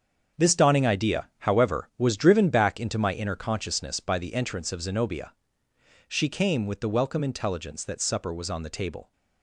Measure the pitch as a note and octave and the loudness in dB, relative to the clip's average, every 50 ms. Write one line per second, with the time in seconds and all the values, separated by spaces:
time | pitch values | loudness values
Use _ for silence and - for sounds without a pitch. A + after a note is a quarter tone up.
0 | _ _ _ _ _ _ _ - D#3+ F3 E3+ - D#3 C#3+ C#3+ C#3 C3+ A#2+ G#2 F#2+ | _ _ _ _ _ _ _ 2 2 2 4 6 6 6 6 6 4 4 2 2
1 | G#2+ G#2+ F2 - - _ _ _ - G#2+ G2 A2 B2 G2+ E2+ B1+ - _ _ - | 2 2 0 0 -2 _ _ _ 0 2 4 4 4 4 2 -4 -6 _ _ 0
2 | A#2+ B2 A2 G#2 - E3 G#3 A3+ G#3 D#3+ - A#2 G#2+ G2 - - A#2 G#2 - A2 | 0 0 0 6 6 6 8 8 4 4 4 4 2 2 0 -2 -6 -4 -2 0
3 | G#2+ G2 F#2 - G#2+ G2+ F#2 - - A#2 A2 G#2+ - - - - - C#2 - - | 0 0 0 -2 -4 -4 -4 -4 -4 -4 -4 -4 -4 -6 -6 -6 -6 -6 -10 -8
4 | _ - F#2 F2+ F2+ E2 - B2 B2 - - F#2 - - - E2+ E2 F#2+ F#2+ A2 | _ -2 -2 -2 -4 -4 -4 -4 -4 -4 -6 -8 -6 -8 -8 -6 -6 -4 -2 -2
5 | A#2+ A2 F2 C#2+ C2+ - _ _ _ _ _ _ _ _ _ _ _ _ _ _ | -2 -2 -4 -8 -10 -12 _ _ _ _ _ _ _ _ _ _ _ _ _ _
6 | _ _ - - D#3+ C#3 - - F#3+ G3+ E3+ B2 G#2 G2+ G2+ _ - G#2+ G#2 A#2 | _ _ -4 -2 -2 -2 0 -2 0 0 0 0 -2 -4 -4 _ -2 0 0 0
7 | C3+ - - D#3 C#3+ C3+ B2 - - G#2 F#2 D#2+ - E2 D2+ - - - F#2 - | 0 0 -2 -4 -4 -4 -4 -4 -4 -4 -4 -4 -8 -12 -12 -10 -10 -10 -8 -6
8 | - - A2+ G#2 - F2+ E2+ E2+ E2+ F2 F2+ E2 D#2+ D#2 - - G2+ F2 D2+ - | -4 -4 -4 -4 -4 -6 -8 -6 -6 -6 -6 -6 -6 -8 -6 -6 -6 -6 -6 -10
9 | - _ _ _ _ _ _ _ | -16 _ _ _ _ _ _ _